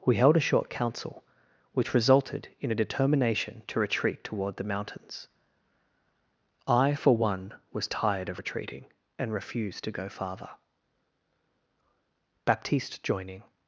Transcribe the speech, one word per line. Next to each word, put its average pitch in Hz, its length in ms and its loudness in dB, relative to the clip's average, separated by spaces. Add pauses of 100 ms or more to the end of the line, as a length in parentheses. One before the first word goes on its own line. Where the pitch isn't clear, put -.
We 120 120 4
held 131 200 6
a 160 120 4
short - 220 2
council, - 540 -6 (500)
which - 200 0
resulted 123 560 4 (100)
in 123 120 -2
a 110 100 0
determination 120 840 0
to - 120 -2
retreat 107 440 0
toward 101 340 -4
the 101 60 -6
mountains. - 640 -8 (1400)
I, 135 280 4
for 135 240 4
one, 101 360 -2 (200)
was 104 140 -6
tired 98 420 -2
of 92 120 -8
retreating, - 500 -8 (320)
and 113 140 -4
refused 104 520 -6
to 110 80 -4
go 98 160 -6
farther. 95 420 -8 (1900)
Baptiste - 600 -2
joining 95 400 -4 (240)